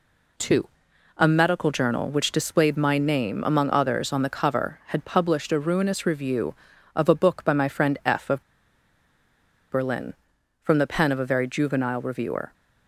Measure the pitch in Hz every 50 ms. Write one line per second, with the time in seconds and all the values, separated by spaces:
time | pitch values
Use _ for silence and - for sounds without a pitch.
0 | _ _ _ _ _ _ _ _ - - 170 123 - _ _ _ _ _ _ _
1 | _ _ _ - 160 156 160 160 165 170 175 - - 156 135 - 131 120 117 -
2 | - - 143 147 - - - 156 - - - 175 156 151 147 147 147 143 143 143
3 | 143 156 151 135 117 95 117 - - - 151 147 143 - - 143 139 131 120 -
4 | 147 - 143 135 131 139 - - - 147 127 120 - - - _ _ - - 160
5 | - - - - 175 170 160 147 - - 165 147 143 165 175 185 196 196 196 -
6 | - 180 160 143 139 131 127 120 90 76 - _ - _ - _ _ _ _ 156
7 | 156 170 160 156 - 185 - - - 165 147 147 139 143 - - 151 143 143 -
8 | _ 131 107 - - - 139 139 _ _ _ _ _ _ _ _ _ _ _ _
9 | _ _ _ _ _ _ _ _ _ _ _ _ _ _ - 131 131 127 120 -
10 | 62 62 - _ _ _ _ _ _ _ _ _ _ - 160 147 143 - - -
11 | 165 143 135 131 131 127 135 127 127 127 - - 147 139 143 131 127 123 123 123
12 | 127 127 123 - 117 90 62 50 - - _ _ _ _ _ _ _